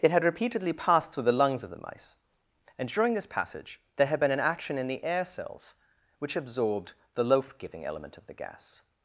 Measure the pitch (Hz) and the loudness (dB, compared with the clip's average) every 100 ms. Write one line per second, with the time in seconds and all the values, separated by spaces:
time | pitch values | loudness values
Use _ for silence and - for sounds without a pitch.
0 | 160 175 170 165 233 226 185 160 - 170 | 6 6 2 0 -2 -2 -4 -2 4 4
1 | - - 120 123 139 127 95 85 50 - | 4 0 2 6 4 2 -6 -12 -12 -14
2 | - - _ _ _ _ _ - 127 208 | -18 -18 _ _ _ _ _ -8 -4 2
3 | 240 220 - - 87 76 - - _ - | 2 0 -2 -4 -4 -8 -14 -20 _ 2
4 | 139 151 139 135 139 170 - 139 127 131 | 2 4 2 4 2 -2 -4 -4 -2 -4
5 | 160 180 180 - 85 - - - _ _ | -2 -2 -4 -8 -10 -12 -16 -20 _ _
6 | _ _ 147 175 131 120 110 104 87 - | _ _ -4 -4 -4 0 0 0 -6 -20
7 | _ - 117 135 131 - - 85 73 76 | _ -2 4 4 4 -14 -12 -8 -8 -8
8 | 73 - - - 50 - - - _ _ | -10 -16 -18 -12 -12 -12 -16 -16 _ _